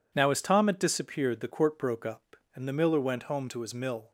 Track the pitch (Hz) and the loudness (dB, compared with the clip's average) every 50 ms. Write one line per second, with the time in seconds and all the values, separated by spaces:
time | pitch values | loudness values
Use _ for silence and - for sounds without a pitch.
0 | _ _ _ 147 139 143 139 - - - 190 208 214 208 180 - 190 165 - - | _ _ _ 2 4 4 4 0 2 4 4 4 4 2 2 2 0 0 0 -2
1 | 143 - - 160 139 127 117 110 123 - - - 156 151 151 - - 127 117 113 | -6 -6 -4 0 0 0 0 -2 -6 -10 0 2 2 2 2 0 -2 -2 -2 -2
2 | - 113 107 - _ _ - _ _ _ _ - 127 135 135 147 165 165 160 147 | -6 -8 -8 -10 _ _ -20 _ _ _ _ -8 -6 -4 0 2 2 2 2 2
3 | 127 131 127 120 - - 147 143 131 123 - 120 117 107 120 123 127 131 123 110 | 0 0 -2 -4 -4 -6 -6 -4 -4 -6 -8 -8 -8 -8 -8 -6 -4 -4 -6 -6
4 | 110 _ | -8 _